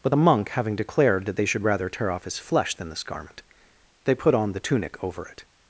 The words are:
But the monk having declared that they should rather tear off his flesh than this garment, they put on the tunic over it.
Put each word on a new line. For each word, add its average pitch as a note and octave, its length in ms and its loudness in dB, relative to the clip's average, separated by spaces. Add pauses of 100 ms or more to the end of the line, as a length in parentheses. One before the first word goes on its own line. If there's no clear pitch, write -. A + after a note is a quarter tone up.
But C3 100 2
the C#3 60 4
monk C#3+ 340 4
having A2 260 -2
declared G#2 480 2
that G2 140 -4
they G#2 100 0
should G#2 160 -2
rather G2 260 0
tear G2+ 220 -4
off F2+ 140 -6
his - 120 -10
flesh - 380 -2
than E2+ 160 -12
this D2+ 120 -12
garment, - 380 -12 (640)
they C3 100 2
put C3+ 200 4
on G#2+ 180 2
the F#2+ 80 -6
tunic - 420 -2
over F2+ 240 -6
it. - 200 -20 (240)